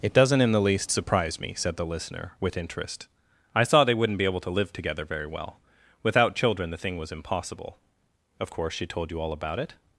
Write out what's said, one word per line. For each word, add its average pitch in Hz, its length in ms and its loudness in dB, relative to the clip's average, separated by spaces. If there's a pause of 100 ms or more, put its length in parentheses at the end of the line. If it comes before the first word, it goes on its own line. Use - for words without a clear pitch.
"It 107 120 0
doesn't 131 280 6
in 120 100 4
the 107 100 4
least 98 300 2
surprise 87 500 0
me," 90 140 -8
said 87 220 -4
the 87 100 -4
listener, 82 540 -8
with 92 160 -2
interest. - 520 -8 (460)
"I 113 100 6
saw 147 200 6
they 120 100 4
wouldn't 110 240 2
be 95 80 2
able 92 160 0
to - 80 -8
live 95 220 0
together 80 320 -6
very 76 240 -6
well. 80 320 -10 (440)
Without 113 320 4
children 92 340 0
the 82 80 -6
thing 92 200 -6
was 78 140 -8
impossible. - 680 -6 (600)
Of 95 100 -6
course 80 240 -4
she 87 140 -6
told 85 240 -4
you 82 80 -6
all 80 140 -4
about 78 260 -6
it?" 156 160 -8 (240)